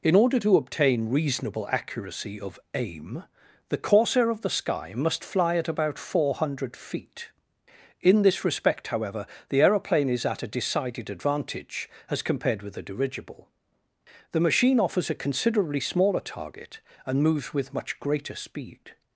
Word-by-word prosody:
In 160 +2 +5
order 245 +5 +6
to 210 -3 +6
obtain 125 -7 +1
reasonable 140 0 -1
accuracy 105 0 -5
of 100 -2 -9
aim 80 -2 -6 0.4
the - - 0
corsair 230 +3 +4
of 225 -1 -5
the 195 - -2
sky - - -2
must 160 +4 0
fly 175 -2 +1
at 165 0 -1
about 155 -2 -1
four 150 -6 +1
hundred 140 -5 -4
feet. - - -10 0.7
In 195 +4 +7
this 195 -2 +4
respect, 180 -6 +1
however, 110 -2 -4 0.2
the 135 0 +3
aeroplane 170 -8 +4
is 125 -1 -1
at - - -2
a - - -4
decided 120 0 -2
advantage, 145 +9 -4 0.2
as - - -1
compared 100 -2 -1
with 100 -2 -9
the - - -8
dirigible. 130 +7 -6 0.9
The 160 - +2
machine 250 +10 +5
offers 185 -5 +1
a 160 - -3
considerably 150 - +1
smaller 185 +7 +2
target 445 -1 -11 0.2
and 135 +2 +1
moves 155 -4 +1
with 135 -2 -3
much - - -5
greater 145 0 -3
speed. - - -10
145 Hz, 155 wpm, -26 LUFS, 125-185 Hz, 0.9 s, In